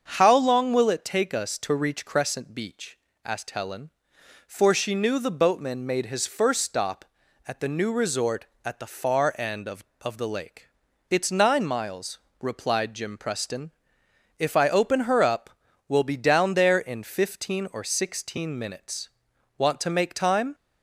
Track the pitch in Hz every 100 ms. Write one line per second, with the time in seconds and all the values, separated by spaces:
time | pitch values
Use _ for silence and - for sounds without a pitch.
0 | - - 190 254 254 247 254 240 233 165
1 | - 190 190 113 104 - - 143 147 143
2 | - 147 143 - 120 117 107 _ - -
3 | _ _ 120 110 - 104 95 98 151 _
4 | _ _ - - _ - 196 190 - 196
5 | 214 269 240 156 165 180 139 127 127 127
6 | 117 127 - - 226 262 - 123 98 95
7 | - _ _ _ - 135 139 151 208 226
8 | 220 131 117 113 - _ 123 - 117 -
9 | 131 131 143 131 113 104 104 98 _ _
10 | 127 113 113 104 82 - _ _ _ _
11 | _ 180 - 190 214 285 170 123 107 92
12 | 92 - _ _ 127 120 127 113 110 110
13 | 107 104 - 104 - 123 156 _ _ _
14 | _ _ _ _ 156 160 143 180 233 262
15 | 233 254 139 113 - _ _ _ _ 139
16 | 135 139 143 156 190 185 180 185 - 113
17 | 107 - 190 - - 190 196 110 - -
18 | 185 - - 170 160 131 110 92 - -
19 | - _ _ _ _ _ 139 143 175 175
20 | 175 - 185 196 254 294 _ _